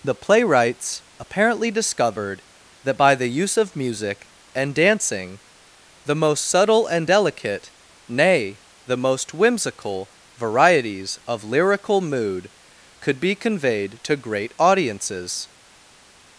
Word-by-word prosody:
The 130 -3 -2
playwrights 195 - +2 0.2
apparently 225 +2 0
discovered 110 - -2 0.4
that 135 0 -2
by 140 -1 +6
the 130 -2 -2
use 170 - -1
of 220 -5 +1
music 110 -7 -6 0.2
and 135 +2 -2
dancing, 135 - +1 0.6
the 145 +1 0
most 150 -1 +1
subtle 220 +5 +4
and 170 -1 -1
delicate, 185 - 0 0.3
nay, 120 - +2 0.2
the 125 0 -2
most 130 +2 -2
whimsical 155 - -1 0.2
varieties 110 - +2
of 115 -3 -5
lyrical 195 - +1
mood 110 - -5 0.5
could 140 -2 -2
be 185 +6 0
conveyed 125 - -3
to 150 - 0
great 110 -6 -6
audiences. 100 - 0
135 Hz, 115 wpm, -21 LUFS, -, 0.6 s, by